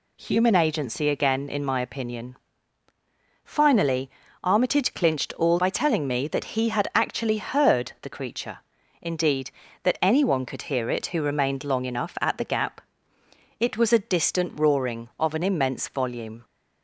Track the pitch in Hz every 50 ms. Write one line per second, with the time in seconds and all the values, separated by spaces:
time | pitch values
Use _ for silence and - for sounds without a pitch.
0 | _ _ _ _ - - 214 226 233 240 208 180 160 160 151 160 143 113 - -
1 | 151 147 147 - 143 135 131 135 143 139 - 143 143 139 131 127 127 - - 139
2 | 123 120 120 117 117 127 127 _ _ _ _ _ _ _ _ _ _ _ _ _
3 | _ _ _ _ _ _ _ _ _ - - - 302 294 269 208 156 139 131 127
4 | 135 - _ _ _ _ _ _ - 180 190 220 247 240 - 285 254 - _ -
5 | 180 165 160 156 - - - - 170 170 170 175 180 190 - - 240 302 254 175
6 | 147 135 127 123 135 156 - - - - - 220 226 226 202 214 196 - - 208
7 | - - - - 226 214 220 214 - - - 285 302 233 139 123 123 - - _
8 | - 139 - - 139 120 - - - 113 98 - _ _ _ _ _ _ _ _
9 | - 170 165 151 165 151 139 135 131 - _ - - - - _ _ 185 - -
10 | - 190 233 294 294 190 139 131 127 - - 131 - - 147 123 113 117 151 -
11 | - - - 165 147 147 143 147 139 135 139 135 147 143 135 127 127 127 123 123
12 | 151 175 - - - 156 - - 117 - 131 117 131 - _ - _ _ _ _
13 | _ _ _ _ _ _ _ _ _ _ _ _ 226 233 - 214 233 214 233 220
14 | - _ 185 165 - - - 180 180 - - 151 156 151 143 139 127 123 117 117
15 | 117 120 _ - 156 156 151 156 170 196 196 156 135 131 135 - - - _ 135
16 | 131 127 123 120 113 110 110 117 117 _ _ _ _ _ _ _